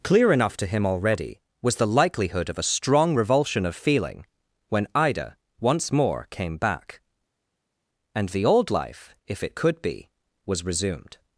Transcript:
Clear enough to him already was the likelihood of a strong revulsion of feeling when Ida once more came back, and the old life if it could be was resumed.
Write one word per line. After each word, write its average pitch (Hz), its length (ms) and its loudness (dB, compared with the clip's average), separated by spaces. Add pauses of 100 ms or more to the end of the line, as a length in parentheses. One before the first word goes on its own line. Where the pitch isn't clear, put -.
Clear 214 300 6
enough 120 240 2
to - 80 -4
him 101 200 0
already 95 540 -2 (220)
was 120 140 0
the 117 120 2
likelihood 104 640 0
of 82 80 -8
a 87 120 -4
strong 151 460 2
revulsion 120 520 2
of 85 100 -2
feeling 123 500 -2 (440)
when 104 260 0
Ida 110 400 -2 (240)
once 143 320 0
more 98 380 0
came 82 260 -6
back, 92 460 -4 (1120)
and 98 140 -2
the 98 160 0
old 208 240 4
life 73 440 -4 (140)
if - 160 -6
it - 120 -8
could 160 260 0
be 60 280 -6 (360)
was 90 180 -4
resumed. 87 540 -4 (200)